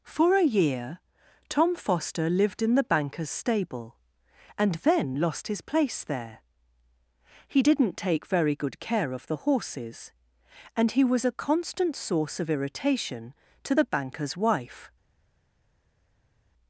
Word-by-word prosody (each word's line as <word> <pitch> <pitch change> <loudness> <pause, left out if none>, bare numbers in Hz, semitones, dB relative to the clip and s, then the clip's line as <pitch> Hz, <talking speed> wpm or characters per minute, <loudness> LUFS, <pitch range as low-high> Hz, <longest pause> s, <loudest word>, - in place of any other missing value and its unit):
For 340 +4 +3
a 390 - +5
year 160 - +1 0.5
Tom 330 +4 +3
Foster 170 - -1
lived 195 +4 +1
in 225 +2 +3
the 275 - +5
banker's 150 - -1
stable 135 - -3 0.6
and 205 -4 +2
then 160 - +1
lost 165 +6 -2
his 210 -2 -4
place 305 -4 0
there. 120 -6 -7 1.1
He 275 - +4
didn't 270 - +4
take 170 -5 -1
very 160 -6 +2
good 140 -2 -5
care 210 - -1
of 130 - -9
the 155 - -5
horses 140 - -3 0.6
and 225 -1 +2
he 270 +2 +5
was 250 0 +2
a 250 - +3
constant 330 +5 -1
source 155 -4 -2
of 170 -2 -3
irritation 140 - -2 0.3
to 275 - 0
the 305 +2 +5
banker's 145 - -4
wife. 210 - -1
190 Hz, 135 wpm, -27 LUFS, -, 1.1 s, a